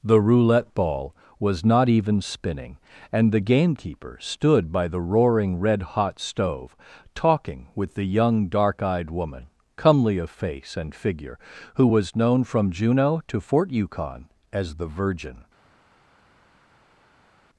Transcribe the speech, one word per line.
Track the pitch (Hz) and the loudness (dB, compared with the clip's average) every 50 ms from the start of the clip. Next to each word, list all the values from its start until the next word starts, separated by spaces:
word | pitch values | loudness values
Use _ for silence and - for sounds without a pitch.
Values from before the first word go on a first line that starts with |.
| - | 4
The | 104 113 107 | 4 4 4
roulette | 101 107 120 123 117 113 117 120 117 _ _ | 6 6 4 6 6 4 4 2 0 _ _
ball | - 92 80 73 67 67 67 _ _ _ _ _ _ | -2 -2 -2 -2 -6 -8 -12 _ _ _ _ _ _
was | 104 101 98 82 87 | -2 -2 -2 2 2
not | 110 113 120 127 | 4 4 4 4
even | 120 117 113 98 107 107 101 - | 4 2 2 2 0 -2 -2 -2
spinning, | - - - - 95 78 69 64 - 69 _ _ _ - - - _ | -6 -12 -8 -8 -8 -8 -8 -12 -16 -20 _ _ _ -20 -20 -12 _
and | - 110 113 110 | 0 2 2 4
the | 104 | 2
gamekeeper | 110 95 110 123 139 170 180 143 - - 90 67 _ - 64 60 - | 0 2 2 2 4 4 2 0 -2 -8 -12 -12 _ -16 -18 -18 -16
stood | - - - _ - 151 156 117 87 78 | -14 -14 -8 _ 2 4 4 4 2 0
by | 85 92 87 | -2 -2 -2
the | 85 85 90 | -2 -2 -4
roaring, | 85 85 101 113 120 120 117 110 101 95 90 | -4 0 2 4 4 4 2 2 0 0 -2
red | 87 95 110 107 101 92 | 0 0 0 0 0 -4
hot | - - 110 101 92 - - | -6 -2 -2 -2 -2 -4 -8
stove, | - - - - 101 90 73 64 64 64 _ _ - - - - _ - _ | -14 -10 -4 -4 -2 -2 -4 -6 -12 -18 _ _ -20 -20 -20 -20 _ -20 _
talking | - - 165 160 147 - - 73 64 62 - _ | -2 0 0 0 0 -2 -12 -14 -14 -16 -12 _
with | 101 98 92 _ | -6 -6 -4 _
the | - 98 | -6 -4
young, | 92 95 110 117 120 113 110 104 | 0 2 2 2 4 2 2 0
dark | 87 85 104 104 101 95 - | 0 0 0 0 0 0 -2
eyed | 101 95 92 90 87 80 | -4 -4 -2 -4 -6 -6
woman, | 82 87 87 80 - - - - _ _ _ _ _ | -6 -6 -6 -6 -10 -14 -18 -20 _ _ _ _ _
comely | - - 160 151 139 117 110 101 | 2 4 4 6 6 4 2 0
of | 90 82 - | -2 -4 -6
face | - - 104 87 73 67 - - - | -8 -6 -6 -6 -6 -8 -12 -12 -10
and | 92 80 76 - | -8 -8 -10 -12
figure, | - - 110 90 76 73 65 60 _ - - - - - - _ | -4 -4 -4 -4 -4 -10 -14 -16 _ -20 -20 -20 -20 -20 -10 _
who | - 135 | 2 2
was | 120 113 110 98 - - | 4 4 2 0 0 -2
known | 110 117 120 123 131 123 | 0 2 2 2 2 0
from | - - 117 101 95 | 0 0 0 0 0
Juneau | 85 85 110 113 123 135 135 143 160 165 - | 0 0 0 2 2 2 2 0 0 -4 -6
to | - - 107 | -6 -6 -6
Fort | - - 131 151 196 185 | -4 0 0 0 0 0
Yukon | 131 113 98 - - - 80 67 65 64 64 _ _ _ _ _ | -2 -4 -4 -4 -6 -8 -8 -8 -10 -14 -20 _ _ _ _ _
as | - 101 95 85 78 | -6 -6 -6 -6 -8
the | 78 87 | -10 -10
Virgin. | 80 76 87 98 98 92 85 - 64 62 60 - _ _ _ _ _ _ _ _ _ _ _ _ _ _ _ _ _ _ _ _ _ _ _ _ _ _ _ _ _ _ _ _ _ _ _ _ _ _ _ _ _ _ | -8 -6 -4 -4 -4 -4 -4 -10 -16 -16 -18 -20 _ _ _ _ _ _ _ _ _ _ _ _ _ _ _ _ _ _ _ _ _ _ _ _ _ _ _ _ _ _ _ _ _ _ _ _ _ _ _ _ _ _